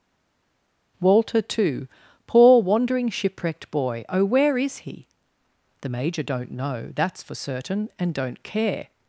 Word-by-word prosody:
Walter, 220 +4 +4
too, 165 - -2 0.4
poor 240 +1 +9
wandering 240 +5 +1
shipwrecked 190 -6 -5
boy, 125 -6 -3
oh, 190 +1 +2
where 270 +5 +3
is 275 +2 -3
he? - - -14 0.7
The 135 - -7
Major 150 +6 -3
don't 125 -4 -6
know; 130 -2 -6
that's 165 +4 -2
for - - -13
certain; 165 - -5
and 175 -2 -2
don't 130 -4 -6
care. 220 0 -3
185 Hz, 130 wpm, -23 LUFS, 140-225 Hz, 0.7 s, poor